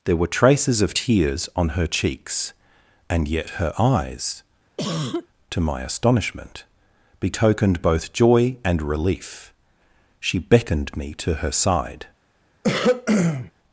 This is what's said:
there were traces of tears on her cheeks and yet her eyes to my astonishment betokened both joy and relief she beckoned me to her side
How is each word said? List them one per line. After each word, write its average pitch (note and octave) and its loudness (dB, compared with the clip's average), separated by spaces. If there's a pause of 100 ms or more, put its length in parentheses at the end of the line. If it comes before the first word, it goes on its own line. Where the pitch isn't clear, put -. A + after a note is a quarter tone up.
there F#2 2
were E2+ -2
traces B2+ 4
of F2+ 0
tears D#2+ 0
on E2+ 2
her E2 0
cheeks - -4 (560)
and D#2+ 0
yet D#2+ -4
her D#2+ -2
eyes E2 -2 (1040)
to - -4
my D2 -2
astonishment - -2 (560)
betokened G2 2
both E2 0
joy A#2+ 4
and F2 0
relief D#2 -4 (680)
she - -4
beckoned D#2+ 0
me D2 -8
to E2+ -2
her D2+ -4
side C#2+ -2 (1700)